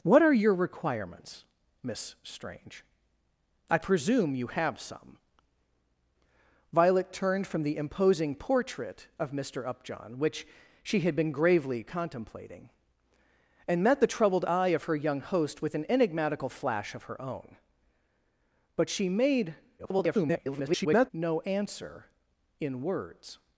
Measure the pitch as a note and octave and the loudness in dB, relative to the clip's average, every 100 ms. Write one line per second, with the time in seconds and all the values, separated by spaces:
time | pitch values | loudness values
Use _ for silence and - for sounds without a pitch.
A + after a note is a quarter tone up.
0 | E3+ C4+ D#4+ B3+ G#3+ F3+ F3+ - D#3+ A#2 | 6 6 8 6 4 2 0 -2 -4 -2
1 | F2+ - - - _ _ _ _ B2 G#2 | -6 -12 -18 -20 _ _ _ _ -8 -8
2 | - - - - G2+ F2 - - _ _ | -10 -14 -18 -14 -12 -14 -18 -20 _ _
3 | _ _ _ _ _ _ _ E3 - F#3 | _ _ _ _ _ _ _ 0 2 2
4 | C3+ C4 D#3+ C3 A#2+ D#3+ D#3 A2 - - | 4 2 2 0 -2 0 -2 -2 -12 -14
5 | C2 - _ _ _ _ _ _ _ _ | -16 -20 _ _ _ _ _ _ _ _
6 | _ _ _ _ _ _ _ D#3+ F3 F#3 | _ _ _ _ _ _ _ 4 6 4
7 | F#3 - F#3+ F#3+ G3 F3 D3 D3+ D3 - | 0 -4 -2 -2 -2 -2 -2 -2 -6 2
8 | F#3+ E3 D#3 C3+ - C4 A#3+ - G#2+ - | 4 4 0 -4 0 0 0 -8 -10 -10
9 | - - D3+ C#3 C3 C#3 A#2+ A#2+ - G#2 | -20 -8 -6 -4 -6 -6 -6 -8 -10 -12
10 | G#2 B2+ D3+ - - - - _ - G#3+ | -12 -2 -2 -2 -14 -20 -20 _ -2 0
11 | E3+ D3+ D#3+ C3+ E3+ F3 C3 A#2+ G#2 F3 | 2 0 -2 2 4 4 2 -6 -6 -8
12 | E3+ A#2+ A2 F#2+ G2 F2+ B2 _ _ _ | -6 -8 -12 -14 -16 -18 -20 _ _ _
13 | _ _ _ _ _ _ - F3 G#3 C#4 | _ _ _ _ _ _ 0 4 4 6
14 | A#3 - G#3 F#3 E3 F3+ F#3 D#3 - D3+ | 4 4 4 4 2 2 2 0 0 -2
15 | D3+ C#3+ - F#3 D3 - D3+ D#3 D#3 B3+ | 0 -2 -2 0 0 -2 -4 -4 0 2
16 | A3+ D#3+ D3+ - C3+ - C3+ G#2+ G#2 A#2 | 2 2 -2 -2 -6 -4 -4 -4 -6 -14
17 | - A2+ C3 G#2 - - _ _ _ _ | -12 -10 -8 -10 -12 -20 _ _ _ _
18 | _ _ _ _ _ _ _ - D#3+ - | _ _ _ _ _ _ _ -2 -2 0
19 | F#3 F#3+ C4+ C4 E3+ D3+ _ _ - F#3+ | -2 2 2 2 -2 -8 _ _ -4 0
20 | E3+ G#3 D3+ - C#3 C#3 C#3 F3+ D#3+ G3+ | 2 0 0 -2 -4 -6 -4 -2 2 2
21 | C4 D#3+ E3 D#3+ G3 G3 G3+ - - - | 2 -2 -4 -2 -2 -4 -4 -8 -12 -16
22 | - _ _ _ _ _ D3+ B2+ D3 E3+ | -20 _ _ _ _ _ -8 -6 -4 -4
23 | F2 - - - _ | -6 -14 -20 -20 _